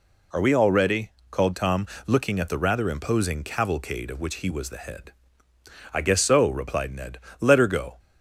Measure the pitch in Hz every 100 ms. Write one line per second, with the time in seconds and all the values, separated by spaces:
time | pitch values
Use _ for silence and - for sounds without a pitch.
0 | _ _ _ 85 110 139 107 98 95 110
1 | 110 _ _ - 95 92 95 92 101 -
2 | - 131 - 98 82 73 90 113 104 71
3 | - 113 95 76 73 - 107 76 - 62
4 | 60 67 80 - 95 73 67 60 - -
5 | - _ _ _ _ _ - - - 80
6 | 80 95 - 139 98 65 65 76 67 65
7 | 62 64 - - 120 139 113 87 62 -
8 | _ _